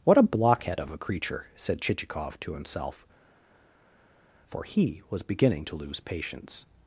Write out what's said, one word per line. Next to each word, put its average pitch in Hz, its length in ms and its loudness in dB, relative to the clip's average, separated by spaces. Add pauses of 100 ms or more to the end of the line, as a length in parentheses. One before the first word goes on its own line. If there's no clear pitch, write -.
"What 202 140 8
a 277 60 10
blockhead 113 560 2
of 76 100 -8
a 76 80 -10
creature!" - 480 -6 (100)
said - 240 0
Chichikov - 600 -6
to 80 160 -8
himself, 71 500 -2 (1400)
for - 160 -8
he 117 480 0
was 92 100 -4
beginning 98 440 2
to 82 120 -8
lose 73 240 -8
patience. - 640 -8 (220)